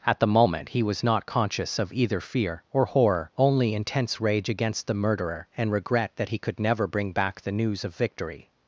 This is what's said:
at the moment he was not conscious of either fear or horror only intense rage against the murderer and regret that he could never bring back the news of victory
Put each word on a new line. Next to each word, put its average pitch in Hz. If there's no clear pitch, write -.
at 117
the 117
moment 104
he 123
was 104
not 104
conscious -
of 101
either 110
fear 87
or 135
horror 98
only 135
intense 113
rage 107
against 110
the 110
murderer 101
and 110
regret 104
that 104
he 110
could -
never 107
bring 101
back 98
the 98
news 104
of 90
victory 80